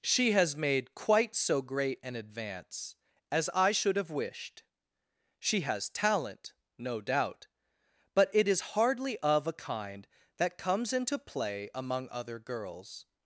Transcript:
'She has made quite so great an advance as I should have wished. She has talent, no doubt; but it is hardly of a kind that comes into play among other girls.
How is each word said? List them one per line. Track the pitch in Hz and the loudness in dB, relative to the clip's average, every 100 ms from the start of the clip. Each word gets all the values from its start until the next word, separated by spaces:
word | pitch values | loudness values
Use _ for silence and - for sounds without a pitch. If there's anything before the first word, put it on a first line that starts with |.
'She | - - 247 | 2 2 4
has | 202 170 | 6 4
made | 143 151 135 123 | 2 2 2 0
quite | - - 214 226 | -6 4 4 4
so | - - 143 | -2 2 2
great | 131 135 135 131 | 2 -2 0 -2
an | 127 | -6
advance | 123 107 107 107 92 - - - - _ _ _ | -8 -8 -8 -6 -8 -10 -12 -12 -16 _ _ _
as | 156 151 | -2 0
I | 185 190 | 2 2
should | 214 202 190 | 4 0 0
have | 165 | -2
wished. | 147 104 - - - _ _ _ _ _ _ _ _ | -4 -4 -6 -14 -16 _ _ _ _ _ _ _ _
She | - 214 | -2 0
has | 135 107 - | 0 -2 -4
talent, | - 214 202 117 98 - _ _ - | -2 2 2 -2 -10 -18 _ _ -10
no | 123 117 | -6 -4
doubt; | 104 139 110 - - _ _ _ _ _ _ | 0 0 0 -4 -20 _ _ _ _ _ _
but | - 196 | 4 6
it | 214 202 | 4 4
is | 190 | 2
hardly | - 208 233 247 262 233 | 0 2 2 2 -4 0
of | 151 151 143 | 2 4 2
a | |
kind | - - 113 101 101 - _ _ _ | -8 -6 -6 -6 -10 -16 _ _ _
that | 175 - | -2 -2
comes | 185 196 240 | 0 0 0
into | 254 247 277 | -2 -2 -4
play | - 139 107 101 104 | -4 -4 -2 -4 -6
among | 131 131 127 131 | -8 -4 -4 -4
other | 120 117 117 | -8 -8 -10
girls. | 113 120 98 87 101 - - _ | -8 -6 -6 -10 -14 -18 -18 _